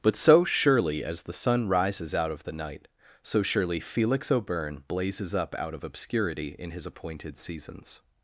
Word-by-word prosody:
But 110 -1 +4
so 160 +7 +9
surely 120 - +3
as 85 +1 -5
the 85 - -9
sun 120 +4 +2
rises 95 -3 0
out 80 -1 0
of 75 - -10
the - - -8
night, 80 -2 -9 0.3
so 105 -2 +1
surely 90 -5 +1
Felix 120 - 0
O'Byrne 80 - -1
blazes 95 0 -2
up - - -2
out - - -5
of - - -11
obscurity 75 -1 -3
in 85 -1 -10
his 85 -1 -7
appointed 80 -2 -10
seasons. 80 -3 -6
90 Hz, 175 wpm, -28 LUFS, 80-110 Hz, 0.3 s, so